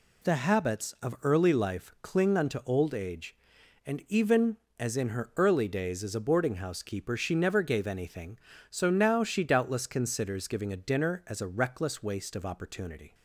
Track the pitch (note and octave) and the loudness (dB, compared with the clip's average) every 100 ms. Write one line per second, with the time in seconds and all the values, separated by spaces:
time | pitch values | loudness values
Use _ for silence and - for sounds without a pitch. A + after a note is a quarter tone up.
0 | _ _ - D3+ C#3+ G#3+ D3+ G#2+ - - | _ _ -2 0 2 2 2 -2 -8 -8
1 | B2 - C#3+ D#3 F3+ C3+ G2 F2+ - _ | -8 -2 2 4 6 4 2 -2 -10 _
2 | - F#3 F#3+ G3 C#3+ - - B2+ D3+ B2 | -2 0 2 2 0 -4 0 2 2 0
3 | F#2+ E2+ - _ _ _ - _ - C#3+ | -6 -6 -12 _ _ _ -20 _ -10 -10
4 | - G#3+ G#3+ A3+ A#3 A3 _ - A#2+ B2 | -2 0 4 4 4 -2 _ -6 -4 -2
5 | B2 A#2+ A2+ - G3 E3 G#2 G2 F#2 F#2 | -2 -2 -4 2 4 4 2 0 -2 -4
6 | G2+ A2+ A2 E3 E3 F#2 F#2 F2+ - G2+ | -4 -4 2 2 2 -2 -6 -8 -8 -8
7 | - A#2 - E3 F3+ G#3 D#3 A#2 G2+ F#2+ | -4 -4 0 2 2 2 2 0 0 -6
8 | F2 - E2+ A2+ - - - - F3+ F#3 | -8 -10 -12 -16 -20 -20 -14 -2 2 4
9 | G#3+ A#3 A3 - E3 B2+ B2+ B2+ - C3+ | 4 4 2 -2 2 2 2 -4 -2 -2
10 | A#2+ - G2+ F#2+ - G#2 G2+ F#2+ F#2 C3+ | -2 -2 -2 -4 -4 -4 -4 -6 -2 0
11 | D#3+ F3+ - G#2 F#2+ F#2+ B2 - D#3 - | 0 -2 -8 -8 -6 -2 -2 0 -6 -4
12 | G#2 G2 - G2+ F#2 F2+ F#2 - F#2 D2+ | -4 -4 -6 -8 -6 -8 -10 -10 -10 -10
13 | D#2 _ | -18 _